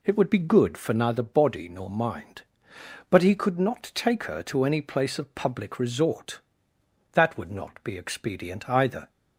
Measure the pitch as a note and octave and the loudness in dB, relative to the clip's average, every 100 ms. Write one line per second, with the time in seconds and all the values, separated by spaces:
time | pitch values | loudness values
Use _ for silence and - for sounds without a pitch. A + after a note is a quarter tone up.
0 | - D#4 C#4+ G3+ E3 G#3+ F#2+ - - A2+ | 0 2 4 2 6 6 6 0 -2 0
1 | A#2 A#2 A2+ D3+ D3 F#2 F2 F2+ F#2+ G#2 | 0 0 0 4 2 0 -12 -10 -8 -4
2 | A#2 F#2 - - _ _ _ - - - | -4 -6 -14 -20 _ _ _ -20 -20 -20
3 | _ F3+ F3+ G3 G#3 F3 F#3+ B3 - - | _ 4 6 2 -2 0 -2 -2 -10 -2
4 | A#3 A#3+ - D#2+ - C3 C3 D3+ D3 C#3+ | -2 -2 -4 -10 -4 0 0 0 -2 -2
5 | C3+ - D3 - - A#2+ G#2 - B2 A#2+ | -2 -4 -10 -6 -6 -4 -10 -4 -4 0
6 | D#3+ - - - _ _ _ _ _ _ | 0 -2 -10 -18 _ _ _ _ _ _
7 | _ - D#3+ - E2+ G2 D2+ - - F#2 | _ 2 2 0 -10 -10 -10 -12 -10 -10
8 | - - A#2 F#2 F2 F#2+ - B2+ C3+ B2+ | -10 -8 -8 -8 -10 -10 0 2 2 -2
9 | - _ _ | -16 _ _